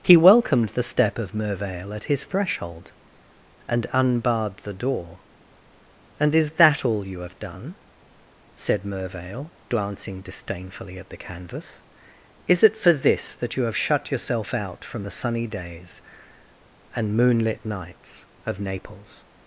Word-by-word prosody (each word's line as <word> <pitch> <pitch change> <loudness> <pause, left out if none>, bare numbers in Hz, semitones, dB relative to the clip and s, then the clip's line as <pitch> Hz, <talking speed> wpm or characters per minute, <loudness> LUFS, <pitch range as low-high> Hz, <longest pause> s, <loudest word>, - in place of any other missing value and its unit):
He 180 - +10
welcomed 165 - +7
the 125 +4 -1
step 120 - +2
of 105 -3 -5
Mervale 100 -2 -4
at 105 - -8
his 140 -2 0
threshold, 85 - -3 0.8
and 120 -1 0
unbarred 120 -5 +1
the 105 - -8
door. 95 -6 -4 1.0
"And 150 0 +3
is 160 -1 +3
that 160 -2 +6
all 110 -5 0
you 95 -2 -8
have 90 -1 -10
done?" - - -10 0.8
said - - 0
Mervale, 95 - -7 0.2
glancing 100 -4 -3
disdainfully 95 0 -6
at 95 +1 -13
the - - -10
canvas. 90 -1 -11 0.6
"Is 180 +3 +7
it 220 0 +7
for 175 -5 +6
this 140 - +1
that 120 +2 -5
you 130 - +2
have 115 -2 -2
shut - - +1
yourself - - -1
out - - -5
from - - -7
the 100 - -7
sunny 115 0 +2
days 90 -2 -8 0.9
and 110 -2 -2
moonlit 115 -2 +2
nights 95 -5 -8 0.2
of 95 - -4
Naples?" 95 -2 -8
110 Hz, 140 wpm, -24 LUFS, 95-130 Hz, 1.0 s, He